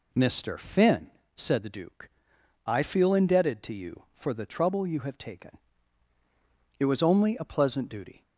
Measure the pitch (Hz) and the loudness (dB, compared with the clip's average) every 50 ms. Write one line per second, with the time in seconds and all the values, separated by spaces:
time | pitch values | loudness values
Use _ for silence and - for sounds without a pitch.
0 | _ _ _ 127 131 123 - - - 107 82 - - - - 190 214 233 143 87 | _ _ _ 2 2 2 0 -2 -6 -8 -10 -10 -12 -2 4 6 6 6 6 2
1 | 76 - _ _ _ _ _ - - - 147 113 101 107 98 101 87 - _ _ | -2 -14 _ _ _ _ _ -10 -2 -2 -2 -2 -2 -6 -12 -12 -14 -14 _ _
2 | - _ _ _ _ _ _ _ _ _ _ _ _ - 113 127 151 - - 196 | -20 _ _ _ _ _ _ _ _ _ _ _ _ -2 -2 -2 -2 0 2 2
3 | 180 185 196 196 190 175 180 185 180 151 117 107 - - 110 98 90 85 85 - | 4 4 4 2 2 4 4 2 2 2 -4 -6 -10 -10 -10 -8 -8 -10 -12 -14
4 | _ _ _ _ - 151 117 110 104 - - - 160 185 190 196 190 175 160 143 | _ _ _ _ -6 -6 -6 -6 -8 -10 -4 -2 -2 0 0 -2 -4 -4 -4 -4
5 | 127 139 - _ - 120 92 82 - - - - _ _ _ _ _ _ _ _ | -6 -8 -10 _ -14 -14 -14 -14 -18 -20 -20 -20 _ _ _ _ _ _ _ _
6 | _ _ _ _ _ _ _ _ _ _ _ _ _ _ _ _ 139 135 135 127 | _ _ _ _ _ _ _ _ _ _ _ _ _ _ _ _ 0 0 2 4
7 | 165 160 185 202 208 214 220 - 160 - - - 143 135 - 135 127 - - 104 | 4 4 6 4 4 2 0 -4 -10 -6 0 2 2 2 2 -4 -6 -6 -8 -12
8 | 92 - - _ _ _ _ | -12 -14 -20 _ _ _ _